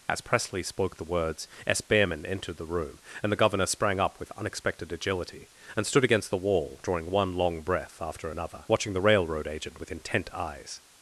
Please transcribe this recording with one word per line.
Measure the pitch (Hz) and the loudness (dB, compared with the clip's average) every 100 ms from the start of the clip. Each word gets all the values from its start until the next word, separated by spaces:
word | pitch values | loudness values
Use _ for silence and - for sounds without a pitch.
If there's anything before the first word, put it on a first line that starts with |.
| - | -2
As | - | -4
Presley | - 117 - 92 | 0 0 0 -6
spoke | 82 - 92 - | -6 -2 -2 -2
the | |
words, | 80 87 80 78 - - | -2 0 0 -4 -12 -6
S. | - 101 | -2 -2
Behrman | - 107 95 78 | 4 4 4 0
entered | 90 95 - 85 | -6 -6 -6 -8
the | |
room, | 80 87 73 - - - | -4 -2 -4 -10 -16 -4
and | 104 | -2
the | 104 | 4
Governor | 110 101 | 4 4
sprang | 92 - 107 95 | 0 2 0 2
up | 87 - | 0 -2
with | 90 | -14
unexpected | - 104 - 101 - 82 | -6 -6 -4 -4 -4 -8
agility | 87 98 92 82 71 - - - | -4 -2 -2 -4 -10 -20 -20 -6
and | - 104 | -4 2
stood | 147 | 4
against | 123 110 - | 6 4 2
the | 95 | 0
wall, | 95 92 69 67 | 4 2 2 -6
drawing | - 87 82 | -2 -2 2
one | 98 95 | 2 2
long | 90 90 82 | 2 0 0
breath | 78 87 76 - | 0 -2 -2 -8
after | 82 - 80 | -8 -6 -8
another, | 80 82 - - | -6 -8 -10 0
watching | 110 110 | 0 2
the | 92 | 4
railroad | 101 104 82 78 76 | 6 6 4 -2 -4
agent | 78 - - | -6 -10 -10
with | - | -10
intent | 80 - 107 87 | -10 -2 -2 -2
eyes. | 92 82 71 - - - - | -6 -6 -8 -14 -16 -18 -20